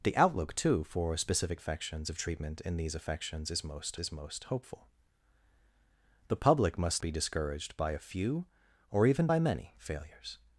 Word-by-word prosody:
The - - +1
outlook, - - +5
too, 80 - +4
for 85 0 -2
specific 85 - +1
affections 80 0 -5
of 80 - -8
treatment 80 -3 -4
in 90 -2 -4
these 80 -1 -3
affections 80 -1 -5
is 85 0 -1
most 75 0 -6
is 85 0 -3
most 75 -1 -9
hopeful. 130 - -6 1.4
The - - +1
public - - +5
must 85 0 +1
be 85 - -3
discouraged 75 -2 -2
by 80 -1 -1
a 75 - -5
few, 130 - -3 0.4
or 105 +3 +6
even 150 +5 +5
by 165 0 +5
many 160 -2 0
failures. 75 0 -9
80 Hz, 165 wpm, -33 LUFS, 75-90 Hz, 1.4 s, or